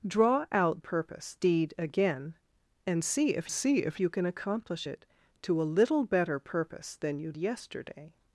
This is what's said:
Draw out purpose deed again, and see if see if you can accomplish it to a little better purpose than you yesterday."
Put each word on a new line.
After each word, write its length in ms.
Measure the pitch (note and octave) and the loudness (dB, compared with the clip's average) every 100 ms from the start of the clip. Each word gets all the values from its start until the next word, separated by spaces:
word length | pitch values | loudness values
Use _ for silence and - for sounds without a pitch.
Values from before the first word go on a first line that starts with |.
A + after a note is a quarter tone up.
Draw 400 | G3 G#3 A3+ C4+ D4+ | 0 4 4 4 2
out 320 | G3+ E3+ D#3+ | 2 2 2
purpose 560 | - E3 D#3+ - - | -2 -4 -4 -12 -16
deed 400 | - F#3 E3 D#3+ - | 0 2 4 0 -2
again, 560 | D#3+ F#3+ F#3+ C3 C#3+ - _ _ _ _ | -2 2 2 0 -6 -14 _ _ _ _
and 180 | - E3 | -2 0
see 320 | - - D4 | 0 2 2
if 160 | - - | 0 -4
see 340 | - C4+ C4+ | -2 2 2
if 180 | - - | 0 0
you 100 | F3+ | -2
can 160 | F#3 F3 | 0 -2
accomplish 640 | - G3 A3 - E3+ C#3+ | -2 -4 -4 -4 -8 -6
it 200 | B2 _ _ _ _ | -10 _ _ _ _
to 180 | - E3 | 0 0
a 40 | |
little 400 | D#3 E3 A3+ D#4 | 2 4 4 4
better 360 | A#3+ F#3 E3 C#3+ | 2 2 2 -2
purpose 560 | - E3+ D#3+ - - - | -2 -4 -4 -8 -14 -6
than 240 | D3+ C#3+ | -4 -4
you 120 | D#3+ D3+ | -8 -4
yesterday." 800 | F#3+ B3 - - - - D3+ _ _ | -4 -6 -10 -12 -12 -14 -18 _ _